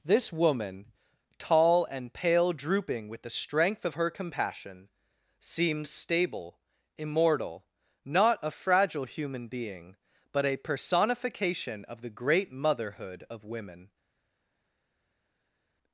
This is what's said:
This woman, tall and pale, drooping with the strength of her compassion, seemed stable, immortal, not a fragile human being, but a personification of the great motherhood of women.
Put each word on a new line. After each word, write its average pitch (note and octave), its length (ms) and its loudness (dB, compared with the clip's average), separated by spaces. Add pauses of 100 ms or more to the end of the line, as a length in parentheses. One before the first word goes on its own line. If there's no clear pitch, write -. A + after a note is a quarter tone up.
This G3+ 300 2
woman, A#2 600 0 (440)
tall E3+ 480 4
and B2+ 260 -8
pale, F3 420 2
drooping C#3+ 540 -2
with A2 160 -10
the A#2+ 80 -10
strength E3+ 540 0
of D#3 120 -2
her E3 140 2
compassion, G2 800 -6 (520)
seemed D#3 480 0
stable, B2 720 -2 (360)
immortal, D3+ 720 2 (380)
not G3 380 2
a D#3 100 -2
fragile F3+ 520 2
human C3 440 -6
being, G2+ 480 -8 (360)
but C#3 140 2
a C3+ 120 2
personification F3 1300 0
of A#2 160 -12
the A#2+ 80 -8
great C#3+ 420 0
motherhood A#2 760 -2
of G#2+ 160 -12
women. G#2 460 -10 (2000)